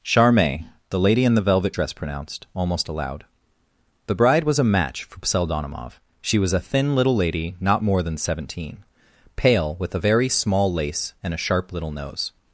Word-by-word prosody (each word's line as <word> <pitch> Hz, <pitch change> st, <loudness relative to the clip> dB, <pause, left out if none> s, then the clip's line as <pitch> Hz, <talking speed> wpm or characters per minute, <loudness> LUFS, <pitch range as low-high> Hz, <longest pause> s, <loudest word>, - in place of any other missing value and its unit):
"Charmé," 105 Hz, -, +4 dB, 0.2 s
the 95 Hz, -, -2 dB
lady 110 Hz, +7 st, +4 dB
in 120 Hz, -2 st, +4 dB
the 110 Hz, -, +4 dB
velvet 95 Hz, 0 st, +2 dB
dress -, -, -3 dB
pronounced, 70 Hz, 0 st, -9 dB
almost 90 Hz, -2 st, -2 dB
aloud. 75 Hz, -3 st, -7 dB, 0.8 s
The -, -, -1 dB
bride 130 Hz, +7 st, +5 dB
was 150 Hz, -1 st, +1 dB
a 140 Hz, -, +4 dB
match 95 Hz, -, +1 dB
for -, -, -21 dB
Pseldonimov. 75 Hz, -8 st, -3 dB, 0.2 s
She 110 Hz, -, +1 dB
was 95 Hz, -2 st, 0 dB
a 95 Hz, -, +2 dB
thin 140 Hz, +6 st, 0 dB
little 130 Hz, 0 st, +3 dB
lady 85 Hz, -2 st, -2 dB
not 100 Hz, +3 st, +2 dB
more 100 Hz, -3 st, +2 dB
than 80 Hz, -2 st, -5 dB
seventeen, 80 Hz, +1 st, -6 dB, 0.5 s
pale, 75 Hz, 0 st, +3 dB
with 90 Hz, -2 st, -6 dB
a -, -, 0 dB
very 115 Hz, +4 st, +3 dB
small 100 Hz, -5 st, +2 dB
lace 75 Hz, -3 st, -3 dB
and 85 Hz, -, -4 dB
a -, -, -5 dB
sharp 90 Hz, +3 st, -1 dB
little 85 Hz, -3 st, -6 dB
nose. 70 Hz, -1 st, -6 dB
90 Hz, 180 wpm, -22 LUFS, 80-110 Hz, 0.8 s, bride